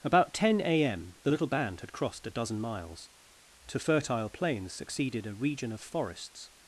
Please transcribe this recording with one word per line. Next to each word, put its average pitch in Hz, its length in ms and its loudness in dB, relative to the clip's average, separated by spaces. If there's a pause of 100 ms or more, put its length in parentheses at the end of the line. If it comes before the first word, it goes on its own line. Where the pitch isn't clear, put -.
About - 300 6
ten 214 280 4
A.M. 117 600 2
the 143 100 2
little 151 200 2
band 120 320 -2
had - 100 -12
crossed - 340 -4
a 110 60 -6
dozen 110 300 -2
miles. 92 480 -8 (580)
To - 140 -4
fertile 127 480 2
plains 110 420 -2
succeeded 120 560 -4
a 104 80 -6
region 127 380 -2
of 107 80 -10
forests. - 720 -6 (160)